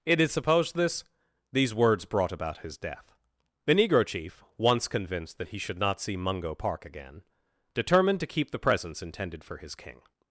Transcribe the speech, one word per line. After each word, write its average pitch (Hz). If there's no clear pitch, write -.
It 165
is 156
supposed 160
this 170
these 127
words 110
brought 95
about 80
his 78
death. -
The 151
negro 175
chief, 87
once 117
convinced 87
that 90
he 107
should 95
not 98
see 101
Mungo 90
Park 90
again, 71
determined 185
to 160
keep -
the -
presents 92
intended 82
for -
his 73
king. 62